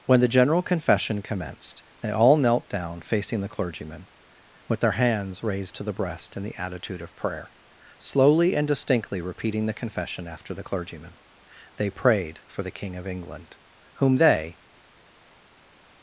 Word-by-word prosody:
When 125 0 +7
the 125 - +5
general 130 +8 +5
confession 110 - +1
commenced, 100 -5 -4 0.2
they 105 - -3
all 115 +7 +7
knelt 120 -5 +2
down 85 -3 -6
facing 105 +4 0
the 100 - -5
clergyman, 80 -7 -7 0.6
with - - -1
their - - +2
hands 105 -6 0
raised 100 -4 -2
to - - -3
the - - -4
breast - - -4
in 100 - -6
the 105 - -8
attitude 90 0 -7
of 85 - -13
prayer, - - -6 0.5
slowly 150 +6 +5
and 150 0 +1
distinctly 120 -9 +1
repeating 110 +5 -3
the 110 - -1
confession 90 -6 -6
after 80 -1 -10
the - - -10
clergyman. - - -8 0.6
They 105 -1 -1
prayed 100 -6 +1
for - - -7
the - - -7
King 95 -3 -9
of 90 +2 -9
England, 90 -2 -10 0.4
whom 130 -1 +4
they 85 - +4
105 Hz, 155 wpm, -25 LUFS, 90-125 Hz, 0.6 s, When